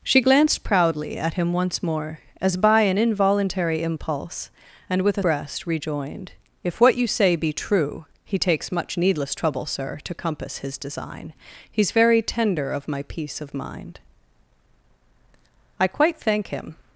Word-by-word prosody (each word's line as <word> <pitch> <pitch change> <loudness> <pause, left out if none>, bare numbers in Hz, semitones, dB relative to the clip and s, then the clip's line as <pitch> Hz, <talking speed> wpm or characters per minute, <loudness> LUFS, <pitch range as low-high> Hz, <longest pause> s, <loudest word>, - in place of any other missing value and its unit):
She 265 - +6
glanced 275 +4 +5
proudly 165 -6 +1
at 165 0 -2
him 175 -1 0
once 180 0 -1
more, 155 -2 -3 0.2
as 190 -1 +1
by 215 +3 +6
an 195 -3 +3
involuntary 195 -6 +1
impulse, 160 -1 -5 0.4
and 185 0 +1
with 205 +1 +1
a 195 - -1
breast 155 -2 -2
rejoined, 155 +2 -5 0.3
'If 175 +5 -5
what 250 +1 +8
you 245 -1 +1
say 190 -5 +3
be 155 -1 -1
true, 160 -2 -1 0.2
he 195 - -2
takes 175 -2 0
much 175 +1 -3
needless 170 -6 +1
trouble, 150 -4 -2
sir, 135 -1 -5
to 175 - -7
compass 165 -3 -5
his 135 0 -6
design. 140 0 -9 0.4
He's 210 -3 +1
very 230 0 +6
tender 205 -11 -1
of 145 +1 -5
my 140 -1 -3
peace 150 0 -8
of 145 -1 -11
mind. 140 - -9 1.8
I 185 - +4
quite 310 - +2
thank 210 -4 0
him. 160 - -8
175 Hz, 160 wpm, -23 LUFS, 155-205 Hz, 1.8 s, what